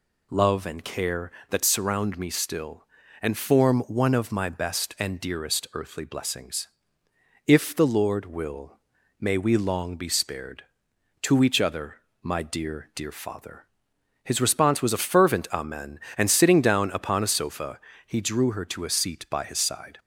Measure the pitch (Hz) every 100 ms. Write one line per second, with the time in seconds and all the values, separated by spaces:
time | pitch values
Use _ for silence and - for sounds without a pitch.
0 | _ _ _ 95 101 98 92 80 - -
1 | 90 87 87 - - 98 - - 98 101
2 | 104 90 87 - - 87 78 71 _ _
3 | _ - 110 107 - 139 131 123 - 110
4 | 131 127 110 101 92 85 85 - - -
5 | 101 90 92 85 76 - - 80 78 -
6 | 76 71 - 65 62 - - _ _ _
7 | _ _ _ _ - 147 - - 147 113
8 | 104 101 95 85 78 69 69 _ _ _
9 | _ _ 101 98 104 113 98 92 87 87
10 | 85 - - 67 64 62 - _ _ _
11 | _ _ - 135 131 - 90 80 73 -
12 | _ _ 87 85 78 82 78 76 - -
13 | 76 - - - - 76 _ _ _ _
14 | _ _ - 123 123 - 151 139 123 107
15 | - 180 185 104 - 85 76 76 71 73
16 | - - 104 - 170 180 117 101 98 90
17 | - 101 104 - 76 - 73 - - -
18 | _ 117 98 110 127 107 90 - 82 -
19 | 95 80 - 73 69 - - - - -